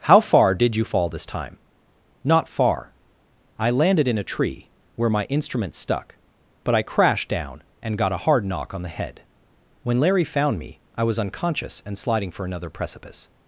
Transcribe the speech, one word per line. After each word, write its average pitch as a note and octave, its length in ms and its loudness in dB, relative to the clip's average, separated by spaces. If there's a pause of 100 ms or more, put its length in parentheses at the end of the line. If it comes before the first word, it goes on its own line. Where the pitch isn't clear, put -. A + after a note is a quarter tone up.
How F#3 140 10
far A2+ 360 4
did A#2 200 0
you A2 80 0
fall F2+ 260 0
this D#2+ 180 -6
time?" D2+ 320 -10 (640)
"Not D#3+ 260 2
far. F2 460 0 (640)
I A2 100 0
landed D3+ 380 2
in A#2 100 0
a G2+ 60 -2
tree, - 480 -4 (240)
where A#2 160 0
my G#2 140 0
instrument C3 500 -2
stuck. - 420 -4 (460)
But B2 100 0
I A2+ 80 2
crashed C3 480 0
down, D2+ 320 -6 (220)
and A2 160 -4
got G2 120 2
a F#2 60 -4
hard B2 300 2
knock F2 280 -4
on F2+ 100 -6
the F2 60 -8
head. - 340 -8 (600)
When A#2+ 160 2
Larry F3+ 240 4
found C#3 340 0
me B1+ 240 -10 (140)
I A#2 80 -2
was A2+ 160 0
unconscious - 680 -4
and G2+ 140 -6
sliding G#2+ 320 -2
for G2 140 -8
another F2 260 -6
precipice." - 580 -8 (200)